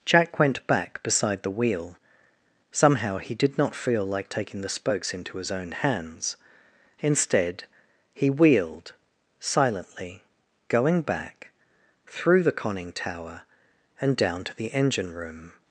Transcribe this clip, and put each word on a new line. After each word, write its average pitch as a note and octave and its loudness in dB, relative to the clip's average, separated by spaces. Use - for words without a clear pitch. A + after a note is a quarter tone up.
Jack E3+ 4
went C#3 2
back F#2+ 0
beside G#2 0
the G2+ 0
wheel. F#2+ -2
Somehow, A2+ 4
he F#2 -8
did C#3 2
not C#3 0
feel A2 0
like G2 -4
taking G#2 -6
the F#2+ -6
spokes - -4
into F#2 -10
his F#2 -6
own F#2 -6
hands. E2+ -4
Instead, G#2+ 0
he C#3 2
wheeled, A2+ 4
silently, F#2+ -2
going D3+ 4
back, E2 -6
through F3+ 2
the D#3 4
conning F#2+ -6
tower, E2+ -8
and C3+ 0
down F2+ 0
to - -12
the A2+ -6
engine B2+ 0
room. E2 -12